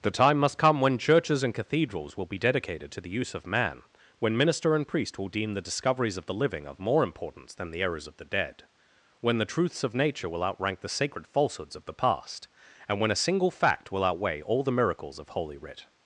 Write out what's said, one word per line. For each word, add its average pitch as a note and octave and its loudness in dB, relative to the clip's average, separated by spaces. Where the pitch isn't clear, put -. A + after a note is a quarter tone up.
The G#2 2
time C#3+ 6
must C#3+ 2
come D#3 4
when C3 4
churches D3+ 4
and A#2+ 0
cathedrals G2+ -4
will F#2+ -4
be F#2 -8
dedicated F#2 -2
to - -10
the - -12
use A2+ -4
of F2 -8
man; F2+ -2
when A2+ 2
minister D#3 2
and D3+ 0
priest - -2
will G2 -4
deem G#2+ -2
the G2 -4
discoveries B2+ 0
of F2 -10
the - -4
living F#2+ -4
of C#2+ -12
more C3 2
importance E2 -8
than F2 -8
the E2 -4
errors D#2+ -4
of D2+ -18
the D#2+ -16
dead; F2+ -4
when A#2 2
the A2 2
truths - -2
of B2 -2
Nature C3 0
will E2+ -2
outrank F#2+ -2
the - -8
"sacred" C3+ -4
falsehoods - -2
of - -14
the E2+ -10
past, - 0
and G#2 0
when A2 4
a - 0
single F#3 2
fact - 0
will F#2+ 0
outweigh F2 0
all A#2+ 0
the B2+ 2
miracles D#2 0
of D2 -16
Holy D2+ -6
Writ. C#2 -16